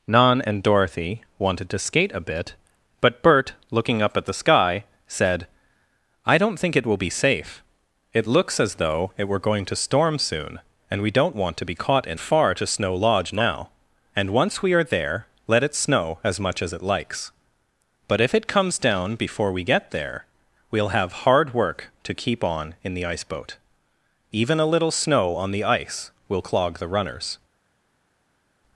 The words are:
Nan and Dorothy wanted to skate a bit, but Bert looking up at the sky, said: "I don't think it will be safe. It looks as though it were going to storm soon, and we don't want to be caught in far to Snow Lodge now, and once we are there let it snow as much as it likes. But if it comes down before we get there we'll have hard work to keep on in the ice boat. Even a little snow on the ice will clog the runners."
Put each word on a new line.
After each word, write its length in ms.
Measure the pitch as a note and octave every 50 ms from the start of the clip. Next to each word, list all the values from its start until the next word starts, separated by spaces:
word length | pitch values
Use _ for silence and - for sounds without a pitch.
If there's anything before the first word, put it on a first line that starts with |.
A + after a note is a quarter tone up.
| _
Nan 340 | - G#2+ A#2+ B2+ B2+ B2 B2+
and 220 | - G#2+ G#2 G2+ F#2
Dorothy 580 | G#2+ G#2 G2+ F#2+ F2+ - - E2 E2+ G#2+ A2+ _ _ _
wanted 320 | _ G2+ F#2+ F2+ E2+ F#2+ -
to 100 | - F#2+
skate 320 | - - - D#3 F#3 G3+ -
a 80 | F#2
bit, 340 | D#2+ - D#2 E2 F2+ - - _ _ _ _ _ _ _ _ _
but 200 | - A#2+ A#2 -
Bert 320 | - E3+ D3+ C3+ C3 - - _ _ _
looking 320 | A2 A2+ A2+ - A#2+ A2
up 160 | G#2+ G2+ -
at 80 | G2 -
the 80 | - F#2+
sky, 520 | - - - D#3 B2+ F#2 F2+ F2 G2+ - _ _ _ _
said: 380 | _ - - G#2 F#2 F2+ E2+ F2 _ _ _ _ _ _ _ _ _ _ _ _ _ _ _ _
"I 140 | - C3+ D#3+
don't 180 | G3+ A#3 G3
think 180 | - - F3 D3+
it 120 | C#3 A#2+
will 100 | A#2 G#2
be 140 | F#2 G2+ E2+
safe. 500 | - - - C3+ A#2+ D#2+ D2 - - - _ _ _ _ _ _ _ _ _ _ _
It 140 | A2+ G#2
looks 320 | A2 B2 E3+ F#3 - - -
as 160 | B2+ G2 -
though 360 | - F2 D#2+ D#2 D#2+ F2+ F#2+ _
it 100 | - G2+
were 120 | G2 G2+ F#2+
going 240 | - G#2+ G#2+ G#2 G2
to 100 | - G2+
storm 420 | - - - - C#3 D#3+ E3 D3+
soon, 420 | C3+ - - - D#2 D2 D2 - - _ _ _ _ _ _
and 120 | - G2+
we 100 | G2+ A2
don't 240 | G#2 B2+ D3 F3+ D#3
want 200 | G#2 F#2+ F2 E2
to 80 | - -
be 100 | E2+ F2
caught 320 | - - - C3+ C3 -
in 120 | - E2 D#2+
far 360 | - - D#3 D#3 C#3+ G2+ F2+
to 120 | - G#2
Snow 280 | - - - G#2+ F#2 F#2
Lodge 380 | F2+ G#2 A2+ A2 F#2+ F2+ -
now, 380 | - G2+ A#2 A2 D#2 A#1 - - _ _ _ _ _ _ _ _ _
and 180 | G2+ G2+ F#2+
once 300 | G2+ B2 E3 G#3+ - -
we 100 | - F#3+
are 120 | F3+ E3+ E3
there 420 | - G#2+ F2+ D#2 C#2+ E2 G#2 - _ _ _ _ -
let 140 | A2 A#2+
it 120 | C3+ D3+ -
snow 440 | - - - C#3 A2 E2+ D#2+ D#2+ - -
as 160 | G#2+ F2+ G#2
much 200 | G2+ F#2 F2+ -
as 120 | G2 E2+
it 100 | F2 E2
likes. 480 | F2+ F#2+ G2+ E2+ D2+ _ - - - - _ _ _ _ _ _ _ _ _ _ _ _ _ _ _ -
But 120 | A2 G2+
if 140 | A#2 B2 -
it 140 | G#3+ - -
comes 300 | - G3+ F#3+ F#3 E3 -
down 380 | - B2 G#2 F#2 F2+ G2 A2+
before 340 | - G#2+ F2+ - - G#2+ G2
we 140 | F#2 F2+
get 280 | F2 G2 C#3 G3+ - _
there 360 | - E2+ C#2+ C2+ B1 - - _ _ _ _ _ _ _ _ _
we'll 280 | - G#2+ G#2 G2+ - A2
have 240 | F#2+ F#2 F#2 - -
hard 300 | C3+ B2+ C#3+ D#3+ C#3 A#2
work 360 | A#2+ G#2+ E2 D2+ - - - _ _
to 120 | _ - F#2+
keep 280 | - - B2+ A2+ -
on 320 | A2 F2+ E2 D#2 D2+ D#2+ E2+ _
in 120 | - G2 F2+
the 100 | F2+ F2+
ice 200 | E2+ E2+ D#2+ -
boat. 320 | _ D#2+ C#2 - - - _ _ _ _ _ _ _ _ _ _ _ _ _ _ _
Even 260 | - G#2+ A#2 B2 D#3+ D#3
a 60 | D#3
little 240 | D#3 E3 D#3+ E3 D#3+
snow 440 | - - - D#3+ D3 B2 F#2+ F2 E2+
on 160 | D#2+ F#2+ G2
the 140 | G2 G2+ G#2
ice 460 | G#2 A#2+ F#2 C#2 - - - - - _ _ _ _
will 140 | G#2 F2+
clog 360 | - - - G2 F2+ F2 E2 -
the 100 | F2+ E2+
runners." 500 | F#2 G#2 G2 D2+ A#1+ - - - - _ _ _ _ _ _ _ _ _ _ _ _ _ _ _ _ _ _ _ _ _ _ _ _ _ _ _ _